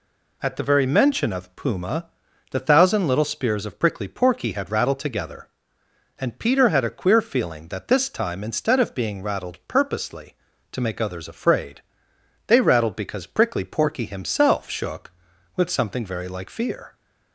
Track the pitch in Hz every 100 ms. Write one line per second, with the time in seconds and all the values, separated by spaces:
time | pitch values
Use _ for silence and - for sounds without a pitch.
0 | _ _ _ _ 139 - 135 143 131 160
1 | 285 - 127 92 - - 131 95 87 147
2 | - _ _ _ _ 131 - 151 180 208
3 | 170 131 151 - 120 104 101 - 165 -
4 | 196 - 254 247 110 98 95 107 123 135
5 | 143 113 80 - - _ _ _ _ _
6 | _ _ 127 - 226 262 247 156 117 -
7 | 180 220 226 131 87 80 82 95 - 254
8 | - - 95 90 107 - - 135 139 -
9 | 110 98 101 98 90 87 - 262 285 -
10 | - 80 76 _ _ _ _ - 117 107
11 | 107 90 82 - 170 131 73 - _ _
12 | _ _ _ _ - 247 190 123 117 101
13 | 101 101 - - 175 - 95 - 120 -
14 | 113 98 95 - 294 - - - 95 80
15 | - _ _ _ _ - 180 - 110 127
16 | 98 90 92 92 95 - 240 - - _
17 | _ _ _